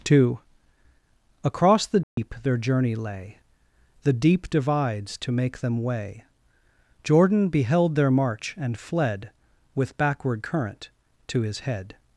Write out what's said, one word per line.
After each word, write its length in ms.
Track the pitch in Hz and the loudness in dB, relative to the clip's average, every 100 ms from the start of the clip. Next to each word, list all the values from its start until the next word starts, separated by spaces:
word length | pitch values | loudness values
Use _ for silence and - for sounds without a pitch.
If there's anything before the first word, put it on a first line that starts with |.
Two 360 | - 147 123 123 _ _ _ _ _ _ _ _ _ _ | 6 6 6 0 _ _ _ _ _ _ _ _ _ _
Across 440 | 139 - 175 214 - | -6 2 4 4 2
the 120 | 202 | 0
deep 360 | 156 - 110 - | 0 -8 -8 -6
their 140 | 135 123 | -2 -2
journey 380 | 113 131 127 | 0 0 0
lay; 440 | 110 110 98 92 - _ _ _ _ _ _ | -2 -8 -10 -14 -20 _ _ _ _ _ _
The 80 | 143 | -2
deep 360 | 120 156 180 - | 2 4 2 0
divides 680 | 160 135 147 135 104 98 - | -2 0 0 0 -4 -8 -10
to 140 | - | -4
make 280 | 123 127 - | -2 -2 -4
them 240 | 127 117 | -4 -2
way: 400 | 120 117 101 104 _ _ _ _ _ _ _ _ | -2 -4 -8 -14 _ _ _ _ _ _ _ _
Jordan 460 | - 151 185 208 196 | 4 6 6 4 2
beheld 460 | 151 117 175 175 | 2 2 2 2
their 160 | 151 139 | 2 2
march, 440 | 131 135 107 - - | 2 0 -4 -10 -8
and 220 | 131 113 | -6 -8
fled 520 | - 170 135 101 - _ _ _ _ | -6 -2 -2 -4 -12 _ _ _ _
With 220 | 135 127 - | -4 -4 0
backward 480 | 147 143 131 113 | -2 0 -4 -4
current 480 | - 165 107 - - _ _ _ - | -4 -4 -4 -8 -20 _ _ _ -4
to 120 | 127 | -2
his 240 | 110 104 135 | -2 -6 -6
head. 300 | 107 95 - _ | -8 -10 -18 _